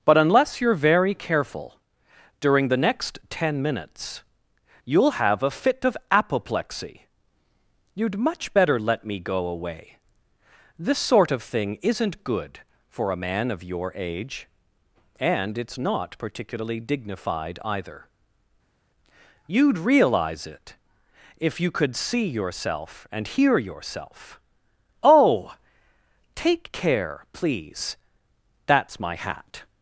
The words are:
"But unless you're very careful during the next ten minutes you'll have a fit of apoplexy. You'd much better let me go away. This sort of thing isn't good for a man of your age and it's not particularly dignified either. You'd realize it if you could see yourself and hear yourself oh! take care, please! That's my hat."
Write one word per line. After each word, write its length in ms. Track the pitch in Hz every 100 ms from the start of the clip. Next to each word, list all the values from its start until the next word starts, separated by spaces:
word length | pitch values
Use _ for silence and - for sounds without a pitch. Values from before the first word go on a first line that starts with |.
"But 140 | - 156
unless 420 | 156 220 294 -
you're 300 | 240 185 151
very 240 | 175 185
careful 640 | 196 - 160 139 82 67 _ _ _ _ _ _ _
during 300 | 143 139 135
the 120 | 127
next 380 | 143 - - - _
ten 320 | - 160 147
minutes 640 | 143 117 78 - - - _ _ _ _ _ _
you'll 380 | - 156 285 -
have 220 | 110 104
a 80 | 139
fit 340 | - 269 -
of 100 | 262 - _
apoplexy. 960 | 196 - 131 - 104 - - 90 - _ _ _ _ _ _ _ _ _
You'd 240 | 185 220 196
much 380 | 269 349 -
better 260 | 202 175 123
let 260 | 107 113
me 140 | 107 98
go 280 | 95 95 87
away. 500 | 85 85 82 82 _ _ _ _ _ _ _ _ -
This 220 | 175 277
sort 340 | - 233 170
of 100 | 127
thing 340 | - 117 101 104
isn't 400 | 202 233 220 -
good 380 | - 104 71 - - _ _
for 220 | - 104
a 60 | 90
man 340 | 90 95 123
of 100 | 95
your 320 | 90 87 92
age 540 | - 87 85 127 - - _ _ _ _ _ _ _
and 380 | 139 147 98 107
it's 200 | 117 -
not 380 | 151 202 90 -
particularly 600 | 110 - 101 110 113 117
dignified 800 | 113 143 104 95 - 82 80 90
either. 420 | 110 101 87 73 - _ _ _ _ _ _ _ _ _ _ _ _ _ -
You'd 300 | 202 285 185
realize 680 | 180 277 160 101 80 80 78
it 300 | 76 - - _ _ _ _ - _
if 200 | 160 -
you 140 | 175
could 240 | - 143 120
see 300 | - 240 208
yourself 840 | 117 92 - 95 78 80 - -
and 180 | 107 104
hear 300 | - - 214
yourself 840 | 98 76 - - 71 - - - _ _ _ _ _ _
oh! 500 | 269 311 208 110 90 - _ _ _ _ _ _ _ -
take 360 | 330 339 -
care, 500 | - 180 120 82 71 -
please! 640 | - 170 110 76 - - - _ _ _ _ _ _ -
That's 340 | 143 - -
my 160 | 87 85
hat." 480 | 101 71 - - - _